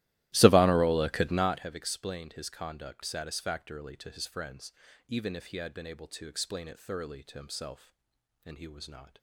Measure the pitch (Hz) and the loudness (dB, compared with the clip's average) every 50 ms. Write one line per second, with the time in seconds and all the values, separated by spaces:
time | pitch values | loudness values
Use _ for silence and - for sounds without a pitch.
0 | _ _ _ _ _ _ - - - 101 92 90 90 92 90 85 85 82 82 80 | _ _ _ _ _ _ 6 10 10 12 12 12 10 10 8 6 6 4 4 2
1 | 78 78 - - 82 78 90 90 92 92 85 - - 85 78 82 - - - - | 2 0 0 -2 -2 0 2 2 2 0 0 -4 -10 -12 -12 -10 -10 -10 -10 -8
2 | - 95 92 85 82 78 - - 78 - - - 82 80 80 73 73 67 64 - | -8 -8 -8 -8 -12 -14 -14 -12 -12 -12 -10 -10 -10 -10 -10 -10 -12 -14 -14 -12
3 | - - - 80 78 78 - - - 95 82 80 _ - 80 73 73 69 67 _ | -12 -8 -8 -8 -8 -6 -8 -6 -4 -6 -6 -6 _ -12 -12 -12 -12 -12 -14 _
4 | - 80 - 87 - - - 90 82 69 65 67 - - _ _ - - - _ | -16 -16 -10 -10 -12 -10 -8 -10 -10 -10 -12 -16 -18 -18 _ _ -20 -20 -20 _
5 | _ - 117 120 104 101 90 87 - - - 90 85 85 78 87 82 82 80 78 | _ -8 -8 -6 -4 -6 -8 -8 -10 -10 -10 -8 -8 -8 -10 -12 -12 -12 -12 -14
6 | 80 - - - 82 78 73 - - - 101 87 82 80 - - - - 98 90 | -14 -16 -14 -14 -14 -10 -8 -8 -8 -6 -8 -10 -10 -12 -16 -16 -10 -8 -8 -8
7 | 82 73 71 69 67 - - 71 73 71 - - 78 69 65 - - _ _ _ | -8 -8 -12 -14 -16 -16 -16 -16 -14 -12 -10 -10 -10 -10 -12 -14 -20 _ _ _
8 | _ _ _ _ _ _ _ _ _ 87 76 - 87 80 73 73 - 76 73 65 | _ _ _ _ _ _ _ _ _ -18 -16 -14 -14 -16 -14 -16 -16 -16 -16 -18
9 | 67 67 _ - | -20 -20 _ -20